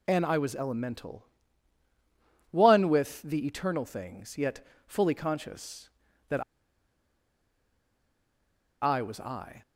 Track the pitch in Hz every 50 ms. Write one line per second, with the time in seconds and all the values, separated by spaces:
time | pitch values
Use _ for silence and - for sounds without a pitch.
0 | _ - 190 180 170 156 160 156 143 131 123 - 135 135 120 113 120 123 117 -
1 | - 85 - 101 - _ _ _ _ _ _ _ _ _ _ _ _ _ _ _
2 | _ _ _ _ _ _ _ _ _ _ - 165 208 226 220 202 190 170 151 147
3 | 139 - - - - 151 156 151 127 143 143 - - 185 175 156 123 - - 107
4 | 92 87 92 95 98 - - 143 143 135 - - - - - _ _ _ - -
5 | 202 170 147 - 160 160 156 151 - - - - - - - - - _ _ _
6 | _ _ _ _ _ _ 147 135 - _ _ _ _ _ _ _ _ _ _ _
7 | _ _ _ _ _ _ _ _ _ _ _ _ _ _ _ _ _ _ _ _
8 | _ _ _ _ _ _ _ _ _ _ _ _ _ _ _ _ - 143 139 127
9 | 117 104 107 - - - 131 101 - - - 120 _ _ _